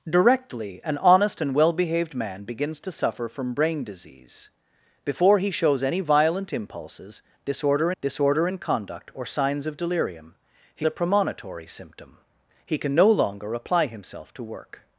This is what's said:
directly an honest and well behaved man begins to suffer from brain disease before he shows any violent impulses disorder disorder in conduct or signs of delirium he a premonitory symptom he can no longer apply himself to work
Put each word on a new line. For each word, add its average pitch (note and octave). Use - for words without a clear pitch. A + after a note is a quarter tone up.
directly D#3
an D3
honest F#3+
and C#3
well D#3
behaved E3
man G2+
begins B2+
to F#3
suffer A#2
from B2+
brain D3+
disease D2+
before F#3
he F#3+
shows C#3+
any D3
violent D#3+
impulses G2
disorder C#3+
disorder C#3+
in F#3
conduct G#2
or C3
signs C#3+
of D3
delirium A#2+
he D#3+
a D#3
premonitory C3
symptom D#2
he D3+
can C#3
no G3
longer G#2
apply D#3+
himself G#2
to B2
work G#2+